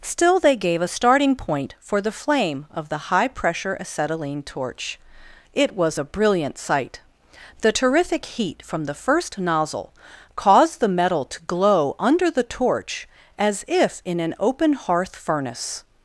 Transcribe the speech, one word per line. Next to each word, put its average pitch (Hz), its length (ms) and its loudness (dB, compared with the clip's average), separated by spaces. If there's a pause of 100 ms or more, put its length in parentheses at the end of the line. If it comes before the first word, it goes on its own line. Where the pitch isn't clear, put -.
Still 349 380 2
they 294 160 4
gave 175 260 0
a 180 60 0
starting 269 480 4
point 143 440 -6
for 202 220 -2
the 208 100 -4
flame 180 640 -2
of 156 160 -8
the 151 200 -8
high 190 180 2
pressure 190 520 -4
acetylene 151 640 -4
torch. - 580 -8 (540)
It - 220 0
was 165 240 0
a 147 60 -4
brilliant 185 540 0
sight. - 440 -4 (580)
The 220 120 4
terrific 285 560 2
heat - 360 -6
from 160 220 -6
the 143 100 -6
first 302 440 -2
nozzle 156 560 -2 (420)
caused 240 460 6
the 226 80 2
metal 175 340 2
to - 240 -10
glow 180 500 2
under 330 320 2
the 254 140 0
torch - 640 -4 (300)
as 208 300 0
if 330 360 0
in 175 160 -2
an 165 180 -2
open 269 360 2
hearth 185 420 -2
furnace. - 680 -6 (220)